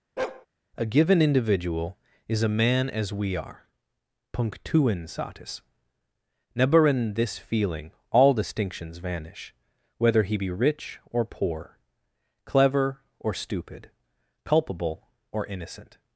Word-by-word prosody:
A - - -2
given 160 - +5
individual 95 - +1 0.3
is 110 0 -1
a 110 - +3
man 125 +5 +2
as 110 -4 -3
we 100 -2 -2
are; - - -10 0.6
punctuin 115 - 0
satis; 80 - -8 0.9
never 150 +6 +6
in 120 -7 0
this 115 -1 -1
feeling 90 -8 -3 0.2
all 135 +4 +7
distinctions 95 -6 -4
vanish, 85 -3 -8 0.4
whether 115 -2 +5
he 105 +2 -1
be 100 -2 -2
rich 125 +12 -1
or 120 -1 -1
poor, 80 -7 -5 0.7
clever 135 0 +3 0.2
or - - -2
stupid, - - -7 0.5
culpable 90 - 0 0.2
or 105 -1 -3
innocent. 95 -4 -11
110 Hz, 110 wpm, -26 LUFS, 90-130 Hz, 0.9 s, all